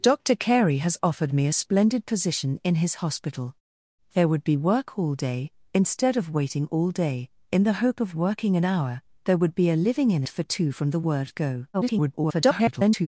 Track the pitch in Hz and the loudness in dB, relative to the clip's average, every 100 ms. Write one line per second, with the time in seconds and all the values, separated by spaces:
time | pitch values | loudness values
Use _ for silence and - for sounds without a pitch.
0 | 240 294 - 233 - 247 190 139 170 - | 2 0 0 0 2 4 4 2 0 0
1 | 180 - 147 139 143 - - 196 214 247 | -2 0 0 0 0 -2 0 2 2 0
2 | - 214 180 - 135 139 180 165 170 - | -4 -4 -2 -2 -4 -4 0 0 0 -2
3 | 165 - 151 131 123 - _ _ _ _ | -6 -4 -8 -8 -10 -12 _ _ _ _
4 | _ 180 165 156 - 147 160 233 - - | _ 0 2 2 0 0 2 0 -2 -4
5 | 160 139 131 123 143 _ - 190 190 - | -4 -2 -4 -6 -8 _ -2 0 0 2
6 | 254 247 165 156 139 143 147 160 175 180 | 0 0 -2 -2 -2 -2 -2 -2 -2 -2
7 | 160 127 123 _ _ 185 202 190 247 - | -2 -4 -10 _ _ 2 2 2 -2 -2
8 | 208 165 180 214 214 180 180 190 131 123 | -6 -2 -2 -2 0 2 2 0 -2 -6
9 | _ - - 180 170 175 175 160 196 254 | _ -8 -2 2 0 2 2 2 0 2
10 | 254 165 131 - 165 - 156 127 147 165 | 2 2 -2 -6 -6 -2 -2 0 -2 0
11 | 160 143 135 - 147 127 127 190 247 220 | -2 -2 -4 -4 -4 -4 -6 -4 -2 0
12 | 147 - 160 160 254 - 226 - 208 220 | -2 0 -2 2 2 2 0 2 2 2
13 | 170 | -2